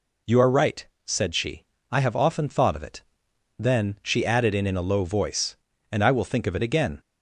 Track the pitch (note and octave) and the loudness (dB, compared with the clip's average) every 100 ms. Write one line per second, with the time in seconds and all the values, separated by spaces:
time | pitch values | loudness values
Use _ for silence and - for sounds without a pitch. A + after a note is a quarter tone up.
0 | _ _ - A#2+ B2+ C3+ D3 - - _ | _ _ 2 4 6 4 2 -2 -20 _
1 | - - F#2+ - - - _ _ _ C3 | -8 -4 -2 -2 -6 -10 _ _ _ -2
2 | C3 A2 D3 D#3+ D3 - A#2+ D2 - - | 0 2 0 0 -4 2 2 0 -10 -16
3 | _ _ _ _ _ - A2+ B2 G#2 G2+ | _ _ _ _ _ -4 0 0 -2 -6
4 | - B2 G2+ A#2+ A#2 G2 G2 F#2+ F2+ G2+ | -4 -2 0 2 2 0 0 -2 0 0
5 | F2 G#2 E2 - - - _ _ _ G#2+ | 0 -2 -2 -4 -8 -10 _ _ _ 0
6 | G#2+ C3 F#2+ B2+ G2+ A2+ A#2 D#3 A#2 C#2+ | 2 2 0 -2 -2 -2 -2 0 -2 -6
7 | _ _ | _ _